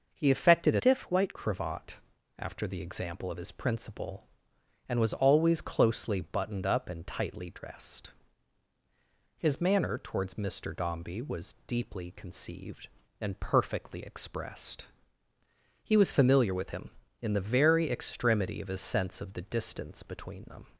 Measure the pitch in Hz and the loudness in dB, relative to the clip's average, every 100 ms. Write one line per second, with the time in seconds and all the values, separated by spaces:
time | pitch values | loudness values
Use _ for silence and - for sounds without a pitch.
0 | _ _ 147 131 - 170 160 107 254 - | _ _ 2 6 8 8 6 6 4 2
1 | - 180 202 - - 95 82 80 - - | 0 0 0 -2 -2 -2 -4 -6 -10 -14
2 | _ _ _ - 92 - 98 92 87 - | _ _ _ -10 -8 -6 -6 -4 -6 -6
3 | 87 82 92 87 87 - 127 113 - - | -6 -6 -6 -6 -8 -4 -2 -2 -6 -6
4 | 90 101 - _ _ _ _ _ - 120 | -6 -8 -14 _ _ _ _ _ -4 0
5 | 113 - 135 151 165 165 - - 117 - | 0 4 6 6 4 2 -2 4 4 4
6 | - 98 - 101 95 101 95 117 - 85 | -2 -2 -2 -4 -2 -2 0 0 -2 -8
7 | 82 - 104 92 90 - - - - - | -8 -4 -4 -4 -10 -10 -14 -8 -8 -8
8 | - _ _ _ _ _ _ _ _ _ | -14 _ _ _ _ _ _ _ _ _
9 | _ _ _ _ 160 139 175 196 104 104 | _ _ _ _ 0 2 2 2 0 -4
10 | - 101 95 - 98 - 90 87 87 85 | -4 -2 -2 -4 -4 -4 -6 -4 -4 -2
11 | 87 95 147 87 85 - - 120 117 95 | -6 -6 -4 -6 -6 -14 -4 -4 -2 -8
12 | 87 - 90 - - 87 95 - - - | -10 -10 -8 -6 -6 -8 -10 -12 -16 -20
13 | _ _ 104 95 - 131 - 92 - 90 | _ _ -6 -4 2 2 2 -6 -4 -10
14 | - - - - - - - - - _ | -8 -8 -6 -6 -8 -8 -8 -10 -14 _
15 | _ _ _ _ _ _ _ _ _ 214 | _ _ _ _ _ _ _ _ _ 4
16 | 196 - 127 135 110 92 92 92 - - | 6 6 6 6 4 0 -4 -8 -10 -18
17 | _ _ 113 101 98 123 151 165 160 120 | _ _ 0 0 2 4 4 4 0 -2
18 | - - 120 107 92 92 92 98 - 107 | -4 0 2 4 2 -2 -4 -2 2 2
19 | 92 - 98 - - 117 - - 78 - | 0 -4 -8 -8 -4 0 2 0 -6 -10
20 | - - - 95 - - - | -10 -10 -8 -10 -12 -14 -16